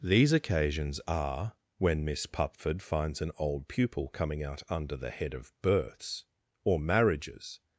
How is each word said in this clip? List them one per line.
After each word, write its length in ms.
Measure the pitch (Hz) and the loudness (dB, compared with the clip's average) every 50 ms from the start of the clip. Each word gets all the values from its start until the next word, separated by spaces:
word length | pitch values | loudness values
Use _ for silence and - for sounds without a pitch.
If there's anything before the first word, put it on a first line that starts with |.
| - | 4
These 300 | 90 95 113 139 143 160 | 6 6 6 8 6 4
occasions 640 | 156 - - 92 80 76 73 73 78 73 73 71 71 - | 2 2 2 2 2 2 2 2 0 -2 -4 -4 -6 -4
are, 480 | - 82 82 73 69 67 69 98 113 - _ _ _ _ | -2 -2 -2 -2 -2 -4 -4 -6 -8 -8 _ _ _ _
when 280 | _ 95 87 80 76 76 | _ 2 2 2 2 0
Miss 200 | 78 73 - - | -2 -2 -4 -6
Pupford 540 | - - - 76 - _ - - 78 78 92 | -8 -2 -2 -2 -2 _ -4 -2 -2 -2 -2
finds 400 | - - - 78 78 78 73 - | -4 -2 -2 0 0 -2 -4 -4
an 120 | 82 82 - | -6 -6 -4
old 300 | - 78 76 73 71 71 | -4 -2 -2 -2 -4 -8
pupil 400 | - - - 123 120 - 71 71 | -6 -2 0 0 0 0 -6 -6
coming 340 | 67 - - 82 76 76 76 | -6 -4 -4 -2 -2 -2 -4
out 200 | 73 69 69 - - - | -4 -6 -8 -10 -6 -6
under 260 | 90 82 76 71 73 | -4 -4 -2 -4 -6
the 140 | 64 64 60 | -6 -6 -8
head 240 | - - - 69 65 | -6 -6 -6 -6 -6
of 180 | 64 58 - _ _ | -8 -12 -14 _ _
Births, 640 | - 92 98 92 65 57 - _ - - - - - _ _ _ _ _ _ _ _ | 2 4 4 4 2 -2 -10 _ -12 -12 -12 -12 -14 _ _ _ _ _ _ _ _
or 160 | 104 92 78 | 2 2 2
Marriages. 800 | 76 80 92 110 117 107 82 71 71 - 53 - - - - - _ _ _ | 2 2 4 4 6 4 4 2 -4 -12 -14 -14 -16 -18 -18 -18 _ _ _